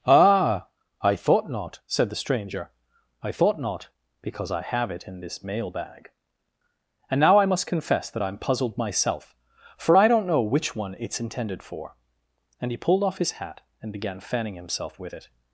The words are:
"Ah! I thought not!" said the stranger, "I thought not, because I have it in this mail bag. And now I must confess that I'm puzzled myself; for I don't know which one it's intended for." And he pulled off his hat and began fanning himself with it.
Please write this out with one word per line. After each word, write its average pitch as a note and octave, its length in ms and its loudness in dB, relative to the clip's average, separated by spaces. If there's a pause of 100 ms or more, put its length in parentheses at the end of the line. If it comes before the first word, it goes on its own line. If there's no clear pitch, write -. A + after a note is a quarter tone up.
"Ah! D3 580 6 (380)
I G2+ 120 4
thought G#3 320 2
not!" G#2 380 -8
said A#2+ 240 0
the G2+ 60 -8
stranger, G2 560 -4 (500)
"I G#2+ 100 -4
thought F#3+ 280 2
not, G#2 300 -6 (340)
because G2+ 260 -6
I E2+ 140 -4
have A#2+ 260 -4
it F2+ 180 -8
in F#2 140 -12
this F2 240 -12
mail G2 280 -4
bag. - 400 -10 (1000)
And C3+ 80 0
now E3+ 180 6
I G3+ 80 6
must F#3+ 220 0
confess C#3 440 -2
that G#2+ 120 -4
I'm G2 160 -4
puzzled B2 400 -2
myself; - 580 -4 (400)
for E3 220 4
I G#3 140 8
don't A3 180 4
know D#3 140 2
which A2+ 340 0
one G2 240 -6
it's - 220 -6
intended A2 420 -6
for." D2+ 320 -12 (640)
And B2 120 -4
he A#2+ 60 -4
pulled G3 280 2
off F#3 140 -4
his - 200 -4
hat - 220 -10 (200)
and G#2+ 120 -8
began G2 260 -6
fanning A2 360 -4
himself F2 440 -8
with F2+ 140 -8
it. E2 160 -16 (240)